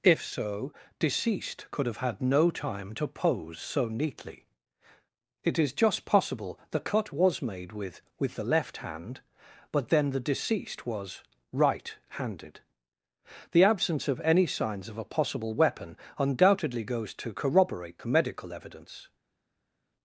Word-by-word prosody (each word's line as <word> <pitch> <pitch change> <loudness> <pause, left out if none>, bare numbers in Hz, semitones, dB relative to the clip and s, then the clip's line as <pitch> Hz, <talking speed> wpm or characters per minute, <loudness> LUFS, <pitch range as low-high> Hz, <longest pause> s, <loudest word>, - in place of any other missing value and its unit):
If 175 -5 +7
so, 105 +7 -4 0.2
deceased 180 - -1
could 140 - -1
have 120 -4 -3
had 125 -5 -3
no 140 +6 +5
time 105 - -6
to 150 - -2
pose 80 - -2
so 135 +3 -1
neatly. 130 +6 -5 1.0
It - - +1
is 145 -4 +2
just 220 +8 +2
possible - - +1
the - - -1
cut 215 +1 0
was 170 +2 +3
made 90 -8 -6
with 100 -5 -7 0.2
with - - -2
the - - -4
left - - +1
hand, - - -9 0.5
but 140 -6 0
then 150 -3 +4
the 135 +1 -1
deceased 210 - -3
was 100 -5 -6 0.3
right - - +2 0.2
handed. - - -7 0.9
The 170 +2 +9
absence 180 -8 +2
of 135 - 0
any 170 +3 +5
signs 105 - -3
of 110 - -11
a 110 - -5
possible 130 -4 -2
weapon 110 - +1 0.2
undoubtedly 140 - +4
goes 115 -2 -4
to 115 - -7
corroborate 135 - +2
the - - -9
medical - - +1
evidence. - - -14
135 Hz, 145 wpm, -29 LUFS, 110-160 Hz, 1.0 s, The